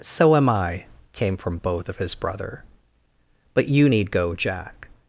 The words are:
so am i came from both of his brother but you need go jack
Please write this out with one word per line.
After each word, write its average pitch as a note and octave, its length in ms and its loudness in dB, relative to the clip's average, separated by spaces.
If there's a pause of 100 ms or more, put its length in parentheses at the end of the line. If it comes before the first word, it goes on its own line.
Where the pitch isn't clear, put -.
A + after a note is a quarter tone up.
so D#3 340 4
am C#3 140 4
i F#2 360 -2 (280)
came F#2+ 240 -2
from F2 200 -6
both F2 320 -4
of F#2+ 80 -12
his F#2 180 -4
brother - 480 -8 (880)
but - 140 2
you C#3+ 220 4
need G#2+ 240 2
go F2 240 0
jack - 540 -8 (200)